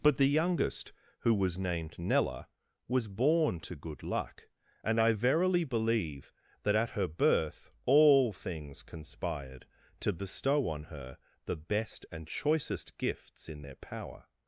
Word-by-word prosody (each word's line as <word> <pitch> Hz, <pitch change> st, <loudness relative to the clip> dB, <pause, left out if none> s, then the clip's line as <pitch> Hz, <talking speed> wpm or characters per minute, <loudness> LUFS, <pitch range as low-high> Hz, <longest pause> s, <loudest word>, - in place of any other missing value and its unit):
But 150 Hz, 0 st, +5 dB
the 135 Hz, -, +6 dB
youngest, 160 Hz, +5 st, +1 dB, 0.3 s
who 115 Hz, -, +4 dB
was 95 Hz, -4 st, +1 dB
named 85 Hz, -4 st, -3 dB
Nella, 85 Hz, -, +1 dB, 0.4 s
was 125 Hz, -2 st, +1 dB
born 135 Hz, -, +2 dB
to 90 Hz, -, -5 dB
good 75 Hz, +1 st, -9 dB
luck, -, -, -4 dB, 0.3 s
and 110 Hz, +1 st, +2 dB
I 115 Hz, 0 st, +6 dB
verily 165 Hz, -, +3 dB
believe 110 Hz, -, -1 dB, 0.3 s
that 105 Hz, 0 st, +3 dB
at 115 Hz, +1 st, +2 dB
her 95 Hz, -3 st, -1 dB
birth 80 Hz, -1 st, +1 dB, 0.2 s
all 140 Hz, -3 st, +7 dB
things 80 Hz, -7 st, -7 dB
conspired 75 Hz, -4 st, -6 dB, 0.3 s
to -, -, +1 dB
bestow 130 Hz, -, 0 dB
on 75 Hz, -2 st, -4 dB
her 70 Hz, -5 st, -10 dB, 0.3 s
the -, -, -2 dB
best 105 Hz, +7 st, -3 dB
and 80 Hz, -1 st, -8 dB
choicest 150 Hz, -, -1 dB
gifts -, -, -4 dB
in 75 Hz, -2 st, -8 dB
their 70 Hz, -2 st, -11 dB
power. -, -, -9 dB
100 Hz, 145 wpm, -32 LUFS, 80-135 Hz, 0.4 s, all